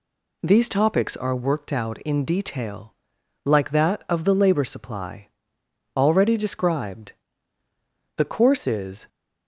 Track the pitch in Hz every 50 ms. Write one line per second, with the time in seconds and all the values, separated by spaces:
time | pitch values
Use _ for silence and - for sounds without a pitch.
0 | _ _ _ _ _ _ _ _ - 156 196 226 226 - - 196 214 220 - -
1 | 110 - - - - 127 127 127 120 135 143 156 _ - 147 127 113 113 110 -
2 | - 151 147 147 139 123 170 190 196 - - 135 120 107 101 98 107 - _ _
3 | _ _ _ _ _ _ _ _ _ 139 151 147 139 - 139 151 156 170 208 -
4 | - - 175 165 160 190 196 196 202 190 180 147 139 - - - - - 110 101
5 | 92 90 92 104 104 _ _ _ _ _ _ _ _ _ _ _ _ _ _ 135
6 | 135 151 160 185 202 214 226 214 214 202 - - - 175 165 147 113 101 95 110
7 | 107 - - _ _ _ _ _ _ _ _ _ _ _ _ _ _ _ _ _
8 | _ _ _ - 147 - - - 226 262 277 - - - 113 104 95 98 98 98
9 | - _ _ _ _ _ _ _ _